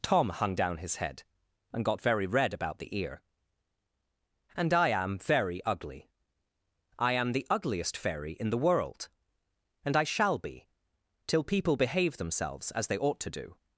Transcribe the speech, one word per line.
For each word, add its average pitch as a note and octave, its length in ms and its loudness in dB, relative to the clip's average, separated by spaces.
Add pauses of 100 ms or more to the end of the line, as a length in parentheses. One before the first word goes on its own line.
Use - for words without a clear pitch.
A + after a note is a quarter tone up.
Tom E3 280 4
hung F#2+ 260 0
down F2+ 220 0
his F2 200 -6
head, C#2+ 260 -6 (480)
and A#2+ 140 -4
got G#2+ 160 0
very G#2+ 260 2
red A2 260 0
about D#2+ 260 -6
the - 160 -10
ear. D#2 260 -4 (1300)
"And E3+ 180 2
I E3+ 160 4
am G2 280 0
very F#2+ 460 0
ugly. D#2 460 -4 (920)
I B2 140 4
am B2 180 2
the C3 180 -2
ugliest B2+ 460 0
fairy D#2 380 -4
in A2 160 -2
the A2 80 2
world; C3 500 0 (760)
and C#3+ 100 0
I D3+ 80 6
shall F#3+ 340 2
be, C2+ 300 -10 (600)
till D#3+ 160 2
people F3+ 340 2
behave C#3+ 400 0
themselves E2 540 -6
as A2 160 -2
they G2 100 0
ought C#3 220 0
to - 120 -6
do. - 280 -10 (180)